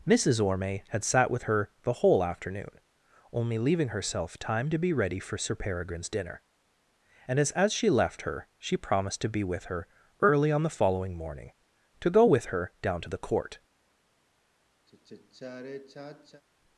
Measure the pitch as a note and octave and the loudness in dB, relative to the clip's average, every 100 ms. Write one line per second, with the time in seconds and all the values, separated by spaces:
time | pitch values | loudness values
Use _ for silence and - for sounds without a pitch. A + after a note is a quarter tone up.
0 | - A#3 F3 A2+ G2 F#2+ F#2+ G2 - A2 | 4 4 4 4 2 2 -2 -6 -4 -4
1 | - B2+ B2+ A#2+ - G#2+ G2+ _ - A#2+ | 2 2 4 0 0 0 0 _ -4 2
2 | G3 B2 F2 F2 F2+ G2 - - _ _ | 4 6 2 -4 -8 -8 -12 -16 _ _
3 | _ _ _ A#2+ A#2 A2+ B2 E3+ C3 G#2 | _ _ _ -4 -2 0 2 2 0 -2
4 | - G2+ E2 - - A2 C#3+ D#3+ F3+ C#3+ | -4 -4 -6 -6 -4 -2 0 0 0 2
5 | F#2+ F#2+ - G#2 - A2 G#2 F2 E2+ E2+ | 0 -2 -6 -6 -4 -4 -2 -4 -6 -8
6 | - G#2+ F2 - _ _ _ _ _ _ | -4 -6 -6 -12 _ _ _ _ _ _
7 | _ _ - C3 C#3+ E3+ G#3 - G#3+ B2 | _ _ -2 0 0 2 0 2 4 4
8 | F2 - - C#2+ - _ - F#3 - G2 | 2 -2 -8 -8 -12 _ -4 -4 0 0
9 | G2 - A2+ G#2+ F#2+ F2 - F2+ - _ | 0 -4 -4 -2 -2 -4 -4 -8 -8 _
10 | _ _ G3+ D3 D3+ D3 D#3+ - G2 F#2 | _ _ 4 4 2 2 -2 2 2 2
11 | F#2+ E2+ D#2+ C#2 A#1 _ _ _ _ _ | -4 -8 -10 -12 -16 _ _ _ _ _
12 | F3 G3 A#3 C3 - F2+ F2 _ G2+ F2 | 2 4 6 4 2 -4 -6 _ -4 -4
13 | E2 E2+ - G2+ - - _ _ _ _ | -6 -10 -2 -2 -2 -14 _ _ _ _
14 | _ _ _ _ _ _ _ _ _ G#2 | _ _ _ _ _ _ _ _ _ _
15 | _ G#2+ _ - B2+ B2+ C3 C#3 C3+ C#3+ | _ -20 _ -16 -14 -12 -12 -14 -14 -16
16 | C#3+ D3 - D3 _ _ _ | -16 -18 -20 -20 _ _ _